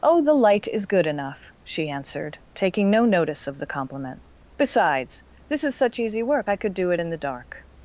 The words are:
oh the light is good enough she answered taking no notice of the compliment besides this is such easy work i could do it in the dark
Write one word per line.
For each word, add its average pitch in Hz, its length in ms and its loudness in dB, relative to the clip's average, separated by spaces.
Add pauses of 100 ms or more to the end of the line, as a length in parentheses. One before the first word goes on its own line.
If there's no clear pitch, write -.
oh 330 160 6
the 302 140 4
light 208 340 4
is 202 200 -4
good 180 200 2
enough 143 460 -8 (100)
she 156 280 -4
answered 143 480 -8 (160)
taking 196 360 0
no 220 140 4
notice 170 420 2
of 139 120 -8
the 135 80 -8
compliment 135 560 -8 (340)
besides - 680 0 (240)
this 294 160 -2
is 285 120 -2
such 247 260 0
easy 220 220 -2
work 233 280 0
i 202 80 0
could 190 200 -4
do 180 160 0
it 175 100 0
in 170 80 -4
the 165 160 -6
dark 127 420 -10 (180)